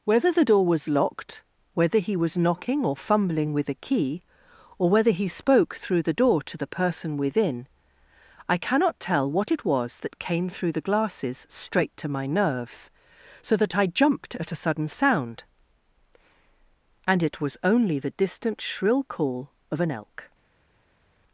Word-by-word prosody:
Whether 235 +12 +4
the 330 -2 +4
door 205 -7 +5
was 165 -3 +1
locked, 145 -2 -1 0.3
whether 170 +6 +3
he 200 0 -3
was 165 0 0
knocking 180 - 0
or 140 - 0
fumbling 165 -6 0
with 145 0 -1
a 140 - -2
key, 175 - -2 0.5
or 175 -2 +2
whether 220 +3 +5
he 200 +1 -2
spoke 265 +9 +3
through 175 -3 -1
the 165 - -1
door 240 - +4
to - - -4
the 140 -4 -6
person 170 -4 -2
within 140 - 0 0.8
I 175 - +3
cannot 325 - +1
tell 140 -6 0
what 195 - -1
it 325 - 0
was 125 -3 -1
that - - -9
came 180 +1 -2
through 175 -2 -3
the 160 +3 -6
glasses 195 - -1
straight - - 0
to - - -4
my 135 -1 -4
nerves, 140 -8 -1 0.5
so 220 - +2
that 210 -5 0
I 200 -1 +4
jumped 275 - +1
at 165 +1 -6
a 160 - -4
sudden 155 -2 -1
sound; 150 - +1 1.6
and 190 -1 +3
it 155 0 -2
was 145 -2 -2
only 190 - +3
the 140 0 -6
distant 195 +3 -2
shrill 240 +8 +1
call 140 - -4 0.2
of - - -3
an 170 -3 0
elk. 105 -7 -12
175 Hz, 165 wpm, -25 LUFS, 145-210 Hz, 1.6 s, door